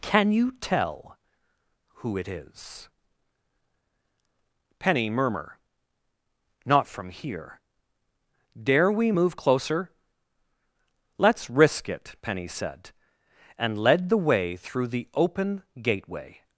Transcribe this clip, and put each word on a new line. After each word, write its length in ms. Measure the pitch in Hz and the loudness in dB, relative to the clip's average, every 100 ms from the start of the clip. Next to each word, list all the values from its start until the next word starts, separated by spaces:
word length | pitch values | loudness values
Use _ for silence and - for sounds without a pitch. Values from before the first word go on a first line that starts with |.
"Can 300 | - 208 208 | 2 2 4
you 200 | 214 247 | 2 0
tell 640 | - - 170 87 - - - _ _ _ _ _ _ _ | -4 -2 0 0 -6 -16 -20 _ _ _ _ _ _ _
who 300 | - 120 98 | -10 -6 -4
it 100 | 92 | -6
is?" 640 | 90 67 - - - - _ _ _ _ _ _ _ _ _ _ _ _ _ _ _ _ _ _ _ | -10 -12 -20 -18 -18 -20 _ _ _ _ _ _ _ _ _ _ _ _ _ _ _ _ _ _ _
Penny 300 | 196 147 110 | 0 0 0
murmur. 500 | 117 135 95 76 - _ _ _ _ _ _ _ _ _ _ | 0 0 -2 -8 -20 _ _ _ _ _ _ _ _ _ _
"Not 220 | - 143 - | 2 2 2
from 240 | - 92 | -10 -12
here. 500 | 90 151 87 62 - _ _ _ _ _ _ _ _ _ - | -10 -8 -8 -12 -20 _ _ _ _ _ _ _ _ _ -6
Dare 300 | 110 135 185 | 2 4 4
we 220 | 214 233 | 2 2
move 260 | 185 175 - | 4 2 2
closer?" 540 | - 131 - 160 185 _ _ _ _ _ _ _ _ _ _ _ _ - | 2 2 2 -4 -4 _ _ _ _ _ _ _ _ _ _ _ _ 2
"Let's 320 | 202 233 - | 2 2 -4
risk 380 | 123 151 - - | 6 6 4 -8
it," 260 | 82 - - | -10 -12 -10
Penny 260 | - 92 87 | -6 -6 -6
said, 460 | - 90 69 - _ _ _ _ _ - - | -6 -8 -8 -20 _ _ _ _ _ -20 -6
and 200 | 117 107 | -4 2
led 320 | 110 170 180 | 4 4 4
the 80 | 220 | 0
way 400 | 156 110 87 90 | 4 2 0 -6
through 300 | - 127 123 | -8 -6 -4
the 220 | 123 - | -4 -4
open 480 | - 165 180 196 196 _ - | 0 0 0 -4 -6 _ -4
gateway. 640 | 113 101 - 82 67 - _ | -2 -2 -6 -12 -12 -20 _